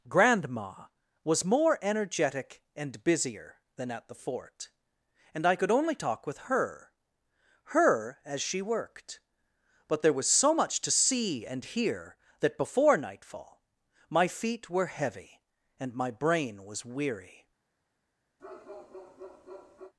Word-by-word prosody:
Grandma 150 - +3 0.4
was 160 +2 +2
more 290 - +4
energetic 195 -10 -2
and 135 -7 -10
busier 140 -9 -1 0.2
than 125 -1 -7
at 115 -2 -10
the - - -16
Fort, - - -10 0.6
and 155 +2 -5
I 180 +1 +6
could 190 +1 -1
only 290 +8 +3
talk - - -4
with - - -10
her - - -2 0.7
her 145 - +3
as 140 -2 -6
she 185 - -2
worked, 225 +2 -6 0.7
but 155 -1 -1
there 160 -1 +6
was 135 -3 -1
so 290 +4 +7
much - - +1
to - - -1
see 240 - +3
and 130 -1 -8
hear 235 +1 -4 0.2
that - - 0
before 285 +3 +4
nightfall - - -13 0.5
my 175 +2 +4
feet 225 +2 -6
were 185 0 0
heavy - - -7 0.4
and 130 -2 -8
my 125 0 -3
brain 125 -5 -1
was 105 0 -8
weary. 120 -7 -7
160 Hz, 125 wpm, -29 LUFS, -, 0.7 s, so